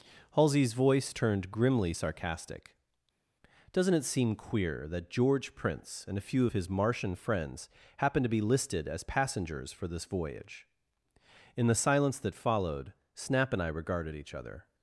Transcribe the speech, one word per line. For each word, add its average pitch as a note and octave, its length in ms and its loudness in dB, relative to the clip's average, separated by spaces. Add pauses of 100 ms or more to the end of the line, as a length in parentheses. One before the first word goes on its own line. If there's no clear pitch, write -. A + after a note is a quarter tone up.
(300)
Halsey's C#3+ 420 4
voice C3 400 4
turned G2 380 0
grimly A2 420 2
sarcastic. - 840 -6 (960)
"Doesn't F#3 220 4
it C#3+ 100 4
seem A#2 300 2
queer D#2 540 -2
that F2 220 -6
George C3 440 2
Prince - 540 -6
and F#2+ 80 -4
a G2+ 60 -2
few B2+ 240 2
of A2+ 80 2
his F2+ 160 -2
Martian G2 460 0
friends D#2+ 540 -4 (280)
happen C#3 260 0
to A#2+ 60 0
be A2 120 2
listed G#2 460 0
as D#2 160 -6
passengers E2 720 -4
for - 160 -8
this E2+ 180 -6
voyage?" D#2 600 -8 (880)
In A#2 120 2
the A2+ 80 6
silence C#3+ 440 2
that G2+ 160 -4
followed, F2 580 -2 (220)
Snap C3 380 0
and G2 80 0
I E2+ 60 0
regarded D#2+ 480 -4
each D2 180 -12
other. A#1+ 340 -12 (160)